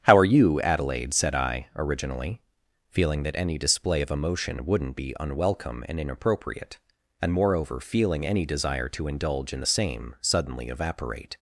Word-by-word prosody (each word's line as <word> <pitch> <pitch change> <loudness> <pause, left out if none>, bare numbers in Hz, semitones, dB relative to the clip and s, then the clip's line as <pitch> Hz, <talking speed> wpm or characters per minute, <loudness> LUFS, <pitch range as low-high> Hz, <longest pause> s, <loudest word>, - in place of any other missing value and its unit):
"How - - +12
are 95 - +9
you, 95 - +7
Adelaide?" 65 -2 0
said - - +3
I, 65 -1 -1
originally, 65 -1 -4 0.5
feeling 75 -1 +1
that 75 0 -4
any 85 -3 -2
display 80 +1 +3
of 70 - -3
emotion 80 +5 -3
wouldn't 65 -1 -1
be 65 0 -7
unwelcome 75 -5 -2
and 80 0 -5
inappropriate, 70 -4 -3 0.4
and 85 - 0
moreover, 95 -4 +1
feeling 90 -10 0
any 100 -5 0
desire 70 -4 -2
to 80 - -6
indulge 70 -2 -3
in 65 -1 -6
the - - -7
same - - +1
suddenly 60 -3 0
evaporate. 80 +7 -6
75 Hz, 155 wpm, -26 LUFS, 65-85 Hz, 0.5 s, How